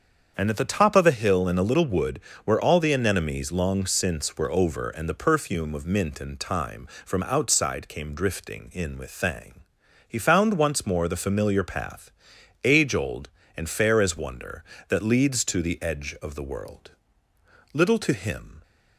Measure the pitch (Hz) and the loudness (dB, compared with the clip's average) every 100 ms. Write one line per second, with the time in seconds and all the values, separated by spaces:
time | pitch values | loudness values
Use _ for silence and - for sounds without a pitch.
0 | _ _ _ - 104 110 131 - 208 202 | _ _ _ -4 -2 0 -4 2 6 8
1 | 170 120 110 92 92 90 98 143 156 90 | 6 4 4 4 4 2 2 2 2 0
2 | 69 67 - - - 110 127 175 156 135 | 0 -6 -16 -10 0 2 6 4 4 2
3 | 113 98 78 69 69 90 92 98 95 - | 2 2 0 -4 -4 0 0 0 0 0
4 | 95 80 - - 71 85 87 64 58 80 | 0 -2 -6 -4 0 2 2 0 -8 -6
5 | 82 78 - 156 - 87 78 73 80 104 | -6 -2 0 0 0 -6 -4 -6 -2 -2
6 | 80 - 69 69 - 92 62 55 62 - | -2 -6 -12 -12 -6 -4 -4 -10 -18 -20
7 | - 92 - 135 135 - 71 67 - 82 | -4 -4 0 -2 0 0 0 -4 -10 -10
8 | 76 73 95 - - 50 57 - 78 65 | -10 -2 -2 -2 -12 -14 -12 -8 -8 -8
9 | 64 - 92 58 - - _ _ _ _ | -12 -4 -4 -4 -14 -20 _ _ _ _
10 | _ 117 160 175 220 185 147 143 - 87 | _ -2 4 4 4 2 2 2 0 0
11 | 85 87 101 101 104 98 92 - 50 - | 0 -2 0 0 2 2 0 -6 -8 -12
12 | - _ _ - - _ 117 151 143 98 | -20 _ _ -20 -20 _ 2 4 4 0
13 | 69 62 71 _ _ - 82 - 107 113 | -2 -6 -12 _ _ -10 -8 0 2 4
14 | 95 80 69 62 - - - - - 92 | 2 -2 -8 -10 -14 -14 -16 -20 -4 -2
15 | 110 123 139 123 - 90 85 - 85 73 | 2 2 2 0 -2 -2 -2 -2 -4 -4
16 | 71 78 78 73 69 62 50 - - _ | -8 -10 -12 -10 -8 -10 -10 -18 -20 _
17 | _ _ _ _ _ _ _ 139 180 226 | _ _ _ _ _ _ _ 2 4 4
18 | - 120 104 65 53 - _ _ _ | 0 -2 -4 -6 -12 -20 _ _ _